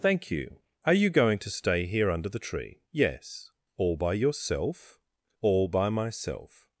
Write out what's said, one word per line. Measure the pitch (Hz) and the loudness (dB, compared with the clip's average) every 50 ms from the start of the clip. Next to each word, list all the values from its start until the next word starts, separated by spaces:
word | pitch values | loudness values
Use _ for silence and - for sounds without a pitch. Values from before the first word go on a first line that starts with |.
"Thank | - 196 196 180 - - | 4 2 2 2 -2 -4
you. | 92 76 64 - - - _ _ _ _ _ | -4 -4 -4 -8 -12 -20 _ _ _ _ _
Are | 156 180 | 2 4
you | 202 208 196 | 4 4 4
going | 165 160 123 110 107 | 6 6 6 6 4
to | 101 - 104 | 0 -4 -10
stay | - - - 98 90 87 90 | -10 -4 -2 0 0 0 0
here | 90 107 110 107 95 | -2 0 0 2 2
under | 85 82 82 | 0 0 -4
the | 101 101 113 | -6 -6 -8
tree?" | - - - 73 58 50 - _ _ _ | -8 -6 -8 -8 -8 -8 -16 _ _ _
"Yes." | - 151 127 82 64 - - - - - - - _ _ _ _ _ | 0 0 2 2 0 -6 -14 -16 -16 -16 -18 -20 _ _ _ _ _
"All | - 95 87 82 | 0 0 0 2
by | 76 87 85 92 | 0 0 0 0
yourself?" | 104 120 143 147 - - - 82 71 80 135 175 - - - - _ _ _ _ _ _ _ _ _ | 2 0 0 0 -2 -4 -4 -2 -2 -2 -4 -4 -8 -16 -20 -20 _ _ _ _ _ _ _ _ _
"All | - 104 95 95 95 | 0 2 4 4 2
by | 90 90 92 98 104 | 2 2 0 0 0
myself." | 110 110 110 113 110 - - 85 67 - - - _ _ _ _ _ _ | 0 -2 -4 -4 -6 -8 -8 -8 -8 -8 -10 -18 _ _ _ _ _ _